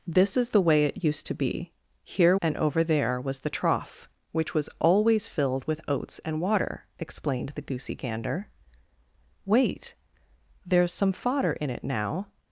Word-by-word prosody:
"This 185 Hz, +3 st, +5 dB
is 245 Hz, -1 st, +2 dB
the 210 Hz, -5 st, +5 dB
way 155 Hz, -4 st, +5 dB
it 185 Hz, +6 st, -4 dB
used 150 Hz, -2 st, +1 dB
to -, -, -2 dB
be: 165 Hz, +5 st, -3 dB, 0.3 s
here 180 Hz, 0 st, +4 dB
and 160 Hz, -2 st, 0 dB
over 155 Hz, +2 st, +1 dB
there 140 Hz, -6 st, +1 dB
was 135 Hz, +1 st, -4 dB
the -, -, -2 dB
trough, -, -, -2 dB, 0.2 s
which 160 Hz, -1 st, -2 dB
was 150 Hz, -2 st, 0 dB
always 215 Hz, +5 st, +4 dB
filled 135 Hz, -4 st, -1 dB
with 155 Hz, 0 st, -2 dB
oats 140 Hz, -, -3 dB
and 155 Hz, -1 st, -3 dB
water," 195 Hz, +4 st, -1 dB
explained 140 Hz, -5 st, -4 dB
the 150 Hz, +1 st, -8 dB
goosey 135 Hz, -3 st, -4 dB
gander. 120 Hz, -, -4 dB, 1.0 s
"Wait! 260 Hz, -, +1 dB, 0.7 s
there's 180 Hz, -1 st, +3 dB
some 195 Hz, -1 st, +3 dB
fodder 250 Hz, +8 st, 0 dB
in 150 Hz, -3 st, -3 dB
it 125 Hz, -, -6 dB
now." 135 Hz, -, -3 dB
160 Hz, 165 wpm, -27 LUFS, 140-190 Hz, 1.0 s, This